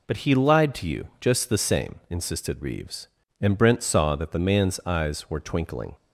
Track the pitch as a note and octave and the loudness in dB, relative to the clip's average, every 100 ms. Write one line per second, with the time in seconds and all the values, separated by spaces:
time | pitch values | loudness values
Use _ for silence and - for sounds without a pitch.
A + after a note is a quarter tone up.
0 | - G#2+ D3 C3 C#3 D#3 D#3 - E2+ A#1 | -6 -4 2 4 6 4 2 -2 -6 -6
1 | - _ A#2+ B2 - G#2 - D#2+ G1+ - | -8 _ 0 0 0 -2 2 0 -2 -12
2 | _ F2 - D#2+ - C#2 C#2+ G#1 F#2+ - | _ -8 -6 -6 -6 -8 -6 -8 -10 -14
3 | - _ _ _ G2+ G2 A#2 A#2+ - G2+ | -16 _ _ _ 0 4 4 4 2 2
4 | D2+ D2 D#2 E2+ F2+ G2+ F#2+ - F2 E2+ | 2 0 -2 -2 2 2 2 -2 -4 -2
5 | D#2 D2+ - D#2 - E2+ D#2+ B1 G1+ - | -2 -4 -8 -8 -4 -6 -4 -8 -10 -14
6 | _ | _